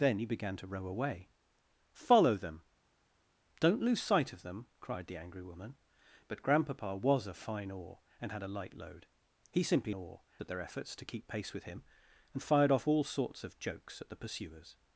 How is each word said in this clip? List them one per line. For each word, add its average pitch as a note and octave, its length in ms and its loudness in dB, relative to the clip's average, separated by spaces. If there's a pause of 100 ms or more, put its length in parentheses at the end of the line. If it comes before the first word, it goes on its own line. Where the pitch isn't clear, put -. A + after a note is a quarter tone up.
Then B2+ 160 4
he A2+ 80 -2
began G#2+ 300 -2
to F#2+ 100 -10
row F#2+ 220 -6
away. F#2+ 400 -4 (640)
"Follow F3 420 8
them! E2 280 -8 (960)
Don't F#3 220 6
lose A#3 200 2
sight E3+ 300 4
of F#2 100 -14
them!" F#2+ 260 -8 (120)
cried F#2 260 -6
the F2+ 120 -10
angry F2+ 240 -10
woman; F#2 340 -10 (520)
but G#2 140 -8
grandpapa C#3 540 2
was A#2+ 300 2
a F#2 80 -8
fine G#2 360 -6
oar F2+ 300 -10 (220)
and A2 100 -6
had G#2 100 -6
a G2 60 -6
light G2 240 -8
load. E2+ 340 -14 (460)
He F3+ 120 2
simply A#2+ 300 0
oar F2+ 300 -10 (180)
at - 80 -10
their F#2 120 -4
efforts - 360 -8
to B2 100 -14
keep - 220 -10
pace - 260 -6
with G2 120 -8
him, F2+ 180 -12 (500)
and C3+ 80 -4
fired C#3+ 300 6
off C3 160 4
all D3+ 160 4
sorts - 400 -4
of - 160 -12
jokes - 420 -8
at - 80 -12
the - 60 -10
pursuers. D#2+ 600 -10 (200)